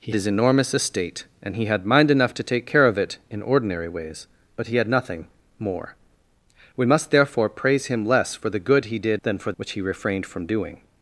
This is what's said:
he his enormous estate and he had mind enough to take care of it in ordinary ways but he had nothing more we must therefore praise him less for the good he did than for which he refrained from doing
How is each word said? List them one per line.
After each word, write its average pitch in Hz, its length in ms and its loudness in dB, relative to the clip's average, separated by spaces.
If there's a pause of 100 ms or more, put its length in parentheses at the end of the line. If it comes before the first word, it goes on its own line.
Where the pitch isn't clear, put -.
he 113 120 -6
his 104 160 0
enormous 127 440 2
estate 95 520 -4 (180)
and 101 140 -8
he 113 80 -2
had 104 200 0
mind 143 240 4
enough 135 260 4
to 123 100 -6
take 120 200 -2
care 143 220 4
of 104 100 2
it 95 220 -4 (100)
in 104 140 -8
ordinary 104 460 0
ways 80 400 -10 (260)
but 113 140 -8
he 120 80 -2
had 110 100 2
nothing 101 400 -2 (320)
more 95 380 -6 (800)
we 127 100 2
must 151 240 2
therefore 139 380 4
praise 135 380 0
him 113 200 -2
less 117 300 2
for - 120 -6
the 101 120 -4
good 127 260 2
he 110 120 -6
did 107 240 0
than 101 160 -2
for 104 180 -4
which - 140 -10
he 104 100 -6
refrained 95 460 -4
from 90 180 -8
doing 95 380 -4 (180)